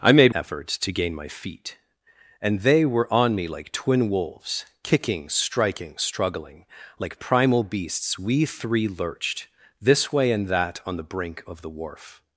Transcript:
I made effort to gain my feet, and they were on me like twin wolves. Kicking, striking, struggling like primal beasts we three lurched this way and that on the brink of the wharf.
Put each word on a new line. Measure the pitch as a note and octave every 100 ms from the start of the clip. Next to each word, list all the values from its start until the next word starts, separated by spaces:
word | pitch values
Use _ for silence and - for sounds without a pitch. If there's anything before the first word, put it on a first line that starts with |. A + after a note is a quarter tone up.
I | G#2+
made | D3 B2+
effort | E2+ - D2 C#2+
to | - -
gain | F2+ F2
my | D#2 D2
feet, | - G2 - - - _ _ _ _ _ _
and | G#2 G#2
they | A2+ D#3 D3+
were | A#2 A#2
on | A2+ A#2+
me | G#2 E2+
like | D2+ D2+
twin | - - B2+ A2
wolves. | G2 D#2+ - - - - _
Kicking, | - D3+ - F2+ C#2+
striking, | - - - G#2 - D#2+ D2
struggling | - - F#2+ D#2+ D2 D2+ _ - - _
like | F2+ -
primal | - B2 C3 A#2+
beasts | G2+ G#2 E2 - - -
we | F#2+ C3+ D#3
three | - A2+ A2+ G#2+
lurched | F2+ E2+ - - - - _ _ _
this | A2+ C#3 -
way | C#3+ B2+
and | G#2+ G2
that | F2+ F2 - -
on | F2
the |
brink | D#2+ F#2 F2 D#2+ -
of | E2+
the | E2
wharf. | D#2 D#2 C#2 - - _